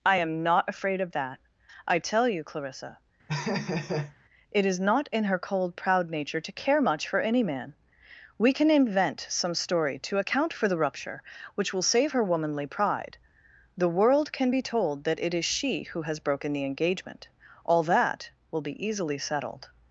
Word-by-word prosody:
"I 195 - +6
am 160 -3 0
not 170 +1 +4
afraid 195 -1 -2
of 180 -2 -4
that. 130 -1 -5 0.5
I 180 - +4
tell 220 +8 +2
you, 195 -10 0
Clarissa, 140 -3 -10 1.5
it 200 -1 +3
is 185 -1 +1
not 215 +9 +2
in 225 0 +1
her 195 -3 +1
cold 185 -1 -3
proud 185 -3 +1
nature 155 0 -4
to 160 - -9
care 280 +8 +2
much 155 - +1
for 195 - +1
any 245 +3 +2
man. 140 - -6 0.6
We 240 +5 +6
can 300 +3 +4
invent 200 - +3
some 180 -2 0
story 160 -5 0
to 200 +7 -3
account 275 - +1
for 220 - 0
the 180 -4 0
rupture, 145 -4 -3 0.3
which 200 -1 -1
will 185 -2 0
save 250 - +4
her 250 -3 +2
womanly 155 -5 -2
pride. 205 +7 -2 0.6
The 175 -2 +2
world 255 - +4
can 260 -2 +1
be 260 +1 +2
told 150 - -2
that 160 0 +1
it 170 - -2
is 170 -1 0
she 270 - 0
who 170 - -7
has 155 -1 -5
broken 145 0 -2
the 140 -1 -2
engagement: 160 +7 -3 0.4
all 170 0 +5
that 185 - +2 0.2
will 160 -1 -3
be 150 +7 -7
easily 180 -10 -2
settled. 145 -1 -5
180 Hz, 180 wpm, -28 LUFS, 155-215 Hz, 1.5 s, I